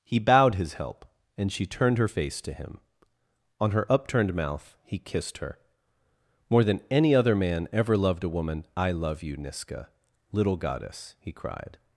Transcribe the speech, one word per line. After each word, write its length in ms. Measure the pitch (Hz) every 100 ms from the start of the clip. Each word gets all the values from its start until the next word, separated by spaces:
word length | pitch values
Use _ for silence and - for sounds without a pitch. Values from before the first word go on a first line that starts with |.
He 160 | _ 117
bowed 360 | 113 127 135
his 180 | 95 82
help, 320 | - 65 - - _ _ -
and 140 | 98
she 140 | -
turned 320 | 95 - 123 117
her 100 |
face 360 | 110 - 71 -
to 120 | -
him. 260 | 69 - - _ _ _ _ _ _ _ _
On 120 | 107
her 200 | 107 -
upturned 420 | 135 - 127 101
mouth 440 | 87 73 76 - _
he 160 | _ 95
kissed 400 | - 90 - -
her. 200 | 71 - _ _ _ _ _ _ _ _ _
"More 140 | 117
than 180 | 107 98 -
any 240 | 135 160
other 220 | 135 120
man 320 | 101 92 85 85
ever 260 | 110 113 107
loved 260 | 95 87
a 60 | 90
woman 360 | 85 80 78 -
I 160 | - 92
love 320 | 87 80 78
you, 140 | 80 71
Niska, 520 | 73 - - 62 - _ _ _ _
little 240 | 101 101 90
goddess," 600 | 78 65 - - - _
he 120 | -
cried. 460 | - - 50 - - _